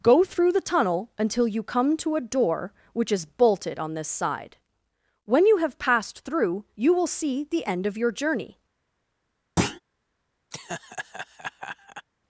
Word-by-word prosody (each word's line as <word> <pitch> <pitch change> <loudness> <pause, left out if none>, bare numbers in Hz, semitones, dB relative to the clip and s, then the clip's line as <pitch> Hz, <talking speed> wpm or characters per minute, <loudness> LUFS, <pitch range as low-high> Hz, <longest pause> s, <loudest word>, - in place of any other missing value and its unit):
Go 250 +9 +8
through 355 -1 +2
the 390 +1 +1
tunnel 210 - 0
until 220 +3 +1
you 225 0 -3
come 245 +8 +1
to 315 0 -2
a 310 - 0
door, 205 -7 -1 0.2
which 230 -1 -1
is 185 -6 0
bolted 205 +3 +2
on 160 0 -5
this 155 -1 -6
side. 155 - -4 0.7
When 275 - +5
you 435 -2 +7
have 320 -6 -2
passed 240 -5 +1
through, 210 - -2
you 290 +12 +4
will 355 -1 +1
see 295 -3 -3
the 335 -5 -2
end 190 -1 -3
of 210 +1 -3
your 235 +1 +1
journey." 300 +6 -3
240 Hz, 140 wpm, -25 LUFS, 205-315 Hz, 0.7 s, Go